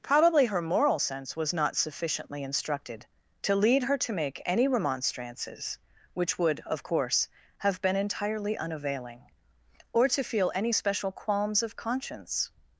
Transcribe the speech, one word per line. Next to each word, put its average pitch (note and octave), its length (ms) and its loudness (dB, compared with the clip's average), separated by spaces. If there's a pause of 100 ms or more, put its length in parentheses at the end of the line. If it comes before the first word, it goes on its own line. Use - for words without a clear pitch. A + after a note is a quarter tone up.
Probably D4+ 440 6
her G3 160 0
moral G#3 360 2
sense C3+ 380 -6
was D#3+ 180 -2
not D#3+ 220 2
sufficiently - 640 -4
instructed C3+ 640 -6 (360)
to G3 120 2
lead A#3 300 4
her C4 140 0
to A#3+ 160 -4
make D3+ 320 -2
any G#3 200 4
remonstrances, C3+ 1120 -2 (360)
which - 260 -2
would, D#3+ 220 2
of - 240 -4
course, D3+ 440 0 (280)
have G3 260 -2
been F#3+ 140 2
entirely G#3 600 -2
unavailing, C#3 760 -6 (600)
or B3 160 4
to C4+ 140 0
feel G3 320 0
any A3 180 0
special G3+ 440 -2
qualms G#3 500 0
of A3 140 -8
conscience. A3 760 -6 (280)